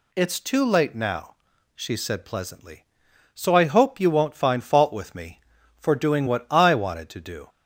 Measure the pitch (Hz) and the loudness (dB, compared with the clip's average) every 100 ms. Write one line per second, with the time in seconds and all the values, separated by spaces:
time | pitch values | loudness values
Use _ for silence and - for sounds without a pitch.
0 | _ - 180 - - 269 262 185 143 113 | _ -4 -2 -4 -4 0 2 2 0 -2
1 | 107 85 - _ _ _ _ - - 113 | -4 -4 -8 _ _ _ _ -16 -8 -6
2 | - 101 - 101 90 - 85 80 _ _ | -4 -8 -6 -10 -10 -14 -20 -20 _ _
3 | _ _ _ - - 175 165 180 269 - | _ _ _ -6 2 4 4 4 2 2
4 | 185 151 151 - 135 123 - 147 147 107 | 0 2 0 -2 -2 -2 2 4 4 -2
5 | 92 92 82 - _ _ _ _ - 139 | -12 -14 -16 -18 _ _ _ _ -2 0
6 | 156 147 131 120 - 156 180 135 98 82 | 0 0 0 -4 0 2 4 2 -4 -8
7 | 80 92 85 82 67 _ | -14 -16 -14 -14 -16 _